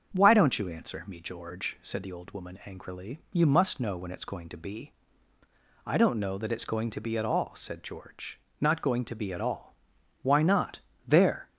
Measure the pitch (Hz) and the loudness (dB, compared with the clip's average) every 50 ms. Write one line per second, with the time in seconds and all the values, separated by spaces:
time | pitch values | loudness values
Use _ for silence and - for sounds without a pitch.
0 | _ _ - 185 196 202 226 220 170 131 - - 104 90 82 80 78 - - - | _ _ 2 6 6 8 8 8 6 6 4 0 -4 -4 -6 -8 -10 -10 -10 -10
1 | - 98 90 85 85 - 92 85 85 82 76 92 - - - - - - - 107 | -10 -10 -12 -10 -10 -12 -12 -10 -10 -10 -10 -8 -8 -8 -8 -10 -10 -6 -6 -6
2 | 95 98 90 87 90 - - 98 90 90 92 92 - 101 95 92 - - 92 90 | -6 -6 -10 -10 -12 -10 -10 -10 -8 -8 -12 -12 -12 -12 -12 -10 -10 -10 -10 -10
3 | 92 104 135 - _ _ - 170 170 147 139 165 190 - - - 123 107 92 90 | -10 -10 -10 -12 _ _ 2 4 4 6 6 4 4 2 -2 -2 -2 -2 -2 -4
4 | 92 87 - - - - 101 90 82 85 85 82 85 98 104 113 139 139 _ _ | -6 -8 -8 -8 -8 -8 -8 -8 -8 -10 -12 -10 -8 -8 -8 -8 -12 -14 _ _
5 | _ _ _ _ _ _ _ _ _ _ _ _ _ _ _ _ _ 113 117 170 | _ _ _ _ _ _ _ _ _ _ _ _ _ _ _ _ _ -2 2 4
6 | 233 185 123 110 101 95 98 98 107 101 113 - - - 110 110 113 117 107 - | 4 4 4 0 -2 -2 -2 -2 -2 -2 0 0 0 0 0 0 0 -2 -4 -4
7 | 110 117 113 110 110 110 139 180 139 - - - - - 85 82 - - 87 80 | -4 -2 -2 -2 0 0 0 0 -2 -4 -6 -8 -6 -6 -6 -8 -8 -12 -12 -12
8 | - - - - - - - _ _ _ _ _ 151 151 165 160 - 143 120 123 | -12 -16 -16 -14 -14 -14 -14 _ _ _ _ _ 0 0 0 2 2 0 2 2
9 | 120 - 117 107 110 95 90 87 107 123 104 - - - _ _ _ _ _ _ | -2 -4 -4 -6 -4 -4 -2 -2 -2 -2 -2 -4 -10 -20 _ _ _ _ _ _
10 | _ _ _ _ - 131 143 147 156 175 202 180 113 - - - _ _ _ _ | _ _ _ _ 0 2 2 4 4 4 2 2 0 -2 -8 -18 _ _ _ _
11 | _ 120 143 170 196 151 - - - _ _ | _ 4 6 6 6 6 2 -2 -12 _ _